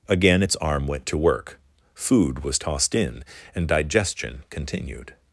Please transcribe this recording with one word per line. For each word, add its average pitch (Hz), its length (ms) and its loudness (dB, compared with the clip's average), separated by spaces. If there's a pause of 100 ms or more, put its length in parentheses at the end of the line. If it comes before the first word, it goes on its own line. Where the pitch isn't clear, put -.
Again 92 360 6
its 95 140 0
arm 73 320 -2
went 71 180 -6
to - 120 -2
work; 76 420 0 (340)
food 71 500 2
was 71 140 -4
tossed - 380 -2
in, 64 300 -2 (300)
and 85 140 -2
digestion 76 840 0
continued. - 640 -8 (180)